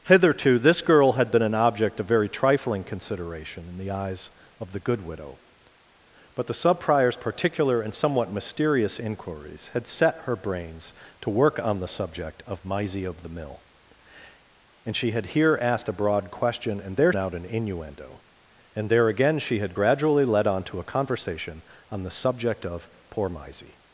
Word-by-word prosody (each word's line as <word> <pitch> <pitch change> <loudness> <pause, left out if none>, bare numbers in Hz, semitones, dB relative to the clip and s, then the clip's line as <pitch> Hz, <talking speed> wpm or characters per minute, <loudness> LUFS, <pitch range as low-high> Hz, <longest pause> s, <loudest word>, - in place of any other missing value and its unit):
Hitherto 175 -9 +6
this 160 +8 +5
girl 145 -6 +7
had 125 -3 +2
been 115 +1 +4
an 110 0 0
object 110 -2 +2
of - - -4
very 115 -2 +3
trifling 135 -4 +1
consideration 85 -4 -9
in 90 0 -14
the 95 +1 -7
eyes 95 -1 -6 0.3
of 90 - -11
the 100 - -7
good 105 -1 -3
widow; 80 -3 -13 1.0
but - - -5
the - - -4
Sub 175 +1 +3
Prior's 135 -7 +3
particular 155 -9 0
and 110 0 -8
somewhat 130 -8 0
mysterious 120 +2 0
inquiries 95 -9 -10
had 120 -1 -3
set 160 +4 +1
her 125 -7 -3
brains 85 -5 -8 0.3
to - - -4
work 135 +8 +3
on 105 -4 -2
the 90 - -5
subject - - -7
of 95 0 -10
Mysie 100 0 -4
of 90 -2 -8
the 85 - -14
Mill; 80 -3 -13 1.3
and 110 - -4
she 120 - 0
had 110 -4 -4
here 155 - +3
asked 120 -2 0
a - - -2
broad 105 -1 -1
question, 120 -3 -3
and 95 -2 -11
there - - +5
out 95 -1 -2
an 90 0 -9
innuendo, 90 -9 -8 0.5
and 105 0 -5
there 115 0 +5
again 135 +8 +3
she 120 -6 -2
had 95 -4 -6
gradually 145 +8 +3
led 105 -4 +2
on 95 -2 0
to 90 - -8
a - - -11
conversation 115 -12 -4 0.3
on 100 -3 -7
the 95 - -8
subject 120 +3 -2
of 85 -2 -9 0.2
poor 95 - -3
Mysie. 85 -5 -14
110 Hz, 180 wpm, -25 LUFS, 95-125 Hz, 1.3 s, girl